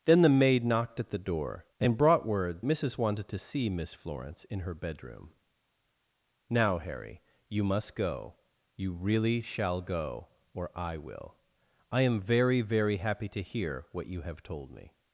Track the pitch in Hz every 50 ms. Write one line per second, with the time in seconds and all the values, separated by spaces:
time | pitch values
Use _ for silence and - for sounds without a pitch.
0 | _ - 165 180 175 151 139 135 135 135 131 123 117 120 117 113 117 - - -
1 | 117 - - 92 95 - 87 78 71 62 50 - - _ _ _ - 123 117 113
2 | 147 156 170 151 - 113 107 98 92 87 85 85 107 131 156 - - 127 - -
3 | 117 107 104 104 98 - - 92 - - - 143 123 107 92 87 80 - - -
4 | _ 82 73 65 64 71 82 - - - 101 98 85 92 85 78 - 82 78 69
5 | - 62 57 50 50 - _ _ _ _ _ _ _ _ _ _ _ _ _ _
6 | _ _ _ _ _ _ _ _ _ _ 117 120 113 104 92 85 82 90 71 60
7 | 53 55 - - _ _ _ _ _ _ 104 104 101 98 95 107 - - - -
8 | 101 87 71 60 52 60 - _ _ _ _ _ _ _ _ - 95 95 87 87
9 | 92 101 110 110 110 113 117 117 110 - - - 104 92 90 90 90 92 92 82
10 | 78 69 58 60 - _ _ _ _ _ _ - 87 - _ - 87 85 82 78
11 | 73 65 50 50 50 50 _ _ _ _ _ _ _ _ _ _ _ _ 123 127
12 | 131 127 117 107 95 98 117 120 123 127 127 127 113 101 113 110 107 104 104 87
13 | 90 110 104 - 107 98 - 104 90 - - 120 95 78 67 64 - _ - 90
14 | 78 - 92 85 76 82 80 76 _ - 85 73 69 64 60 50 50 - _ _
15 | _ _